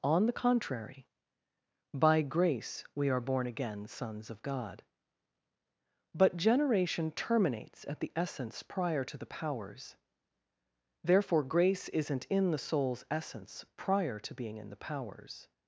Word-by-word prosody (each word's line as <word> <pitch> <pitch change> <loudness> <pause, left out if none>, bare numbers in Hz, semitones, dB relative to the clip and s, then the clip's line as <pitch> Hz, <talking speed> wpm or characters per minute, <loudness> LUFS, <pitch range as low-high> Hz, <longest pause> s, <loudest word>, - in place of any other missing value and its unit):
On 160 +9 +5
the 240 - +2
contrary, 135 - 0 0.9
By 155 +3 +6
grace 150 -3 0
we 145 0 +1
are 130 -1 +2
born 130 0 0
again 110 -4 -5
sons 110 -2 -8
of 110 -1 -12
God. 125 -9 -5 1.3
But 190 +1 +6
generation 200 - +3
terminates 175 - 0
at 145 - -6
the - - -4
essence 160 -8 -4
prior 175 -7 -1
to 130 - -9
the - - -10
powers. 115 -11 -7 1.1
Therefore 180 -4 +5
grace 175 +7 +2
isn't 145 -4 -2
in 195 -2 +3
the 155 - 0
soul's 130 -6 -1
essence 155 +1 -6
prior 185 - 0
to - - -8
being 110 -3 -7
in 105 -1 -11
the 100 - -13
powers. 130 - -9
145 Hz, 135 wpm, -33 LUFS, 125-175 Hz, 1.3 s, By